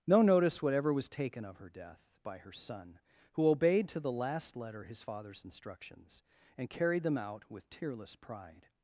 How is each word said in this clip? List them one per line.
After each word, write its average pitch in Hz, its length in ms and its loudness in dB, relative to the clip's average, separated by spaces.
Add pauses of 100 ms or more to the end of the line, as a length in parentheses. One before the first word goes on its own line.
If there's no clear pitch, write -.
No 208 160 8
notice 180 400 6
whatever 143 280 2
was 139 160 -2
taken 123 380 -6
of 95 120 -14
her 98 120 -16
death 85 540 -18
by 95 160 -10
her 98 120 -18
son, 90 480 -12 (340)
who 156 140 4
obeyed 170 420 6
to 165 100 -6
the 147 120 -2
last 131 440 -4
letter 110 280 -10
his 110 200 -14
father's 104 420 -10
instructions, - 800 -16 (340)
and 127 140 -8
carried 170 340 0
them 156 140 2
out 104 320 -8
with - 180 -12
tearless 120 480 -8
pride. 87 520 -14 (160)